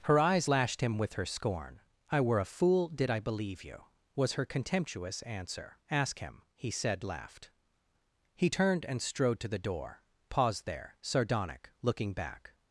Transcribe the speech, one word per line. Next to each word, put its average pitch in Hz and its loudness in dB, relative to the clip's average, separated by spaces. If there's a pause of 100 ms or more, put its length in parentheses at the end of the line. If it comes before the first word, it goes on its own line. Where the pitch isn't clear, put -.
Her 147 6
eyes 170 4
lashed 135 2
him 113 2
with 104 0
her 92 -2
scorn. 78 -4 (280)
"I 147 4
were 117 4
a 95 2
fool 180 4
did 135 0
I 110 0
believe 104 -4
you," - -14 (320)
was 135 2
her 135 -2
contemptuous 127 -4
answer. 92 -8 (140)
"Ask - 0
him," - -12 (120)
he 117 -6
said, 98 -2
laughed. - -10 (840)
He 180 2
turned 185 2
and 131 -4
strode 123 0
to - -6
the 104 -2
door. 90 -6 (260)
Paused 120 2
there, - -8
sardonic, 104 -2 (100)
looking 110 0
back. - -8 (180)